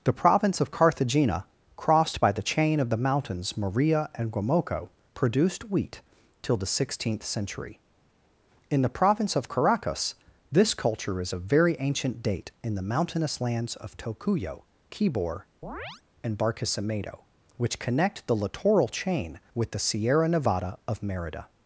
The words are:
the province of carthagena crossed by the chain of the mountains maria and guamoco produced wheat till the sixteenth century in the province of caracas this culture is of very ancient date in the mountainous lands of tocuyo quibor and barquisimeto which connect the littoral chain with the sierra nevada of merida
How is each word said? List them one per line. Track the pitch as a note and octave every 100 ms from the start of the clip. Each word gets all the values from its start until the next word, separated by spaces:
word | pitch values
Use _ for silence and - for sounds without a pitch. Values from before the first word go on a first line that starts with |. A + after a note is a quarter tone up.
the | -
province | B2 F3 G3 G#3 -
of | C#3
carthagena | - D#3+ - B2 C#3+ C3 E2 - _ _
crossed | - - D#3+ D#3+ -
by | G#2+
the | G#2
chain | - - D#3 D3+
of | A#2+
the | A2
mountains | C3 C#3 C#3 F#2 F#2 -
maria | G2 G2+ D#3 D3+ D3+
and | - A2+
guamoco | G#2+ G#2 E3+ - E2 - _ _ -
produced | B2 B2+ F#3 - A3+
wheat | F#3+ F#2 - _ _ _ _
till | - A2+
the | F#2+
sixteenth | - C3+ - A2+ G#2+
century | - A2+ G2+ - - G#2 _ _ _ _ _ _ _ _ _
in | C#3+
the | B2+
province | - F#3+ G#3 G#3
of | D3 -
caracas | - D#3 G#3+ - - - - _ _ _
this | D3 A3 -
culture | A#2+ A2 - F#2
is | F2+
of | F2+
very | F#2+ C#3+ E3+ D#3+
ancient | C3+ C3+ C3+ A#2
date | A2+ F2+ - _
in | A#2
the | G2+
mountainous | F#2+ A#2+ E3+ E3 D#3 -
lands | A#2+ A#2 A#2 -
of | A2 -
tocuyo | A#2 A2 - F#3 E2 C2+ _ _ _
quibor | - E3 A#2 E2+ F2 - _ F3+ E4 D5+ - _ _
and | - G#2
barquisimeto | A2 - A2 - G#2 G#2+ - - _ _ _ -
which | A#2+ -
connect | - B2+ F#3+ -
the | -
littoral | A2 G2+ - G3 G#3 A#2+
chain | - F#3+ F3 - - _
with | A#2+ A2+
the | G2+
sierra | - A2 A2+ D3+ D#3+
nevada | E3+ B2 F#2 F#2 - -
of | G#2
merida | G2+ F#2 E2 D#2 - _